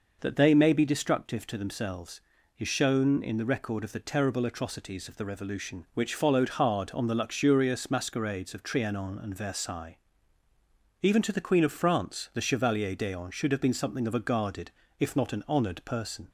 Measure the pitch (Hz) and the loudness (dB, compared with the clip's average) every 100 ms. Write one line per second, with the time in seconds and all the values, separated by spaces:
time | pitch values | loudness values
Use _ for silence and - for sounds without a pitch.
0 | _ _ 151 139 147 151 156 156 147 143 | _ _ -4 4 6 8 8 6 2 0
1 | - 156 - 113 - 107 101 - 107 90 | 0 -2 -2 -8 -6 -6 -6 -4 -6 -6
2 | 87 - _ _ _ _ 110 - 143 135 | -12 -18 _ _ _ _ -4 2 4 6
3 | 135 139 101 110 113 135 - 110 104 107 | 4 2 0 -2 0 -2 -2 -4 -4 -8
4 | - 147 135 123 120 - 120 - - 92 | -2 2 2 2 -4 -4 -6 -6 -10 -10
5 | - - 101 98 101 101 - 92 - - | -10 -8 -8 -6 -6 -6 -8 -12 -8 -4
6 | 117 - 151 131 131 - 131 104 92 - | -2 2 4 4 2 2 2 2 -2 -2
7 | 120 113 - - 143 139 131 123 - 127 | 0 0 -2 2 4 4 4 -2 -2 -4
8 | - 120 110 95 95 104 - 131 107 101 | -2 -4 -4 -4 -8 -12 -4 -2 0 -2
9 | 95 101 104 95 104 - - 87 80 - | -4 -8 -8 -6 -6 -6 -6 -8 -10 -18
10 | _ _ _ _ _ _ _ _ _ _ | _ _ _ _ _ _ _ _ _ _
11 | 185 220 220 196 - 180 151 - 175 160 | 2 4 2 -4 2 4 4 2 2 2
12 | 90 - - 117 - 120 120 107 101 95 | 0 -10 -8 -4 -2 0 2 0 -2 -2
13 | 104 92 87 - 151 135 135 117 131 135 | -4 -4 -8 -4 -2 2 2 0 -4 -2
14 | 113 113 107 117 104 92 85 _ _ _ | -2 -2 0 0 0 -4 -12 _ _ _
15 | 139 143 120 107 - 147 107 85 - 117 | -2 0 -2 -4 0 0 0 -4 -6 -6
16 | 110 - 87 | -6 -12 -14